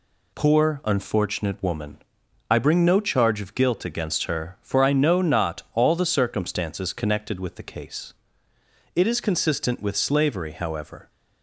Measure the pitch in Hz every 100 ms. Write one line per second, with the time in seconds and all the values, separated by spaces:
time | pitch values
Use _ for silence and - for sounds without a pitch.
0 | _ _ _ - 147 151 156 143 - 101
1 | - 107 104 - 104 98 92 78 73 76
2 | _ _ _ _ _ 117 131 175 170 190
3 | 214 135 113 107 98 - 127 113 90 82
4 | 80 - - 82 82 - - 131 135 139
5 | 147 180 180 120 92 - - - 127 165
6 | 175 - 120 107 87 - 82 - 92 -
7 | 104 107 - 92 92 - - - 73 -
8 | - _ _ _ _ _ _ _ _ -
9 | 196 240 - 175 - 139 - 120 101 -
10 | - 147 151 107 78 78 85 80 76 -
11 | - _ _ _